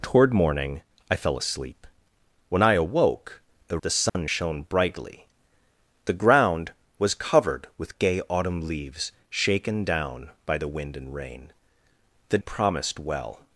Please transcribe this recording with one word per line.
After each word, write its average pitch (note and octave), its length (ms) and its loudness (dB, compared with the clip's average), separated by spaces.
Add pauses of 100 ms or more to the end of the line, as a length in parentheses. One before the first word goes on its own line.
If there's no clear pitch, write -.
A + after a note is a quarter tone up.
Toward C3 320 6
morning D2 480 2 (280)
I F#2 60 4
fell D2 220 -2
asleep; - 480 -8 (640)
when F#2 140 2
I A2 100 6
awoke F#2 680 0 (280)
the; E2+ 160 -4
the F2 80 -2
sun - 360 -2
shone D#2 380 -4
brightly; F2+ 640 -2 (800)
the - 80 -2
ground F#2+ 580 4 (260)
was G2+ 200 0
covered - 500 2 (120)
with - 200 -8
gay F#2 220 2 (100)
autumn F2+ 380 -2
leaves D2 420 -6 (180)
shaken G#2 560 -2
down D2+ 460 -4 (160)
by D#2 100 0
the D2+ 120 -4
wind D2 280 -8
and C2+ 160 -12
rain; C2+ 400 -12 (760)
the G#2+ 100 2
promised G2+ 640 -2
well. C#2+ 440 -8 (120)